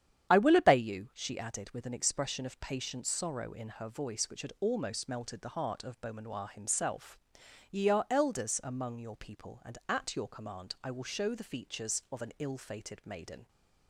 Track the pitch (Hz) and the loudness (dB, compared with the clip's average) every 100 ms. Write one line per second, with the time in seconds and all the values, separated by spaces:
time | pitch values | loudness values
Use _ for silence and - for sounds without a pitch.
0 | _ _ _ 190 254 349 - 131 110 98 | _ _ _ 8 10 10 10 8 6 -4
1 | 104 - - 113 113 110 101 123 123 120 | -8 -8 -6 -4 -4 -8 -8 -8 -6 0
2 | - - 139 - 127 - - 131 - 127 | 0 2 -2 -2 -6 -8 -4 -4 -4 -4
3 | 117 - 175 131 110 104 110 - 113 117 | -2 -2 -2 -4 -6 -8 -10 -8 -8 -4
4 | 139 107 - - 143 - 208 240 113 - | -4 -2 -4 -4 -10 0 0 2 -2 -4
5 | - 123 117 107 120 - 131 - 123 117 | -4 -4 -6 -8 -8 -2 -2 -2 -8 -8
6 | 113 110 113 104 101 - 104 - 156 - | -8 -8 -8 -6 -8 -6 -2 0 0 -2
7 | - - _ - - - - 196 202 208 | -12 -20 _ -20 -20 -20 -8 2 6 6
8 | - 269 294 185 110 - 135 127 123 117 | 6 4 4 2 -2 -2 -2 -4 -4 -6
9 | 117 110 - 107 107 117 - 120 - 240 | -10 -10 -12 -12 -12 -12 -14 -12 -2 -2
10 | - - 104 - 107 92 92 - 135 123 | 0 -4 -4 -6 -8 -8 -10 -8 -6 -6
11 | 127 - 208 233 208 131 - - 110 - | -4 0 0 0 -6 -8 -6 -6 -2 -4
12 | _ 131 117 - 143 135 - 110 - 104 | _ -6 -6 -4 -4 -4 -6 -10 -8 -12
13 | - 92 98 - - _ _ _ | -10 -10 -8 -12 -14 _ _ _